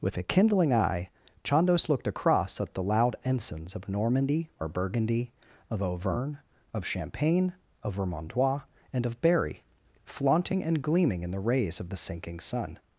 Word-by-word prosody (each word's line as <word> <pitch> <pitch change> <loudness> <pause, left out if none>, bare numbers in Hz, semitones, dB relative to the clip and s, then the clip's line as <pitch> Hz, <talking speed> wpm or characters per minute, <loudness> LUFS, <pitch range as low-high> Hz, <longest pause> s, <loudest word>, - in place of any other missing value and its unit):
With - - -2
a 90 - -2
kindling 185 - +4
eye 95 -6 +1 0.3
Chandos 170 +4 +4
looked 150 -5 0
across - - +2
at - - -4
the 95 - -3
loud 110 +5 +3
ensigns 95 -10 -1
of 95 - -8
Normandy, 135 +10 +1
or 80 - -3
Burgundy, 115 +8 -1 0.4
of 110 -4 -3
Auvergne, 95 +10 -2 0.4
of - - -4
Champagne, 170 +8 +1 0.3
of 105 -2 -3
Vermandois, 100 - -1 0.3
and 125 -1 -1
of 120 0 -5
Berry, 165 - +3 0.4
flaunting 175 +7 +1
and 160 -2 0
gleaming 150 - +2
in 90 0 -5
the 95 - -4
rays 110 -5 +1
of 90 - -8
the 95 - -5
sinking 85 -1 -3
sun. - - -2
120 Hz, 155 wpm, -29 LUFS, 95-150 Hz, 0.4 s, kindling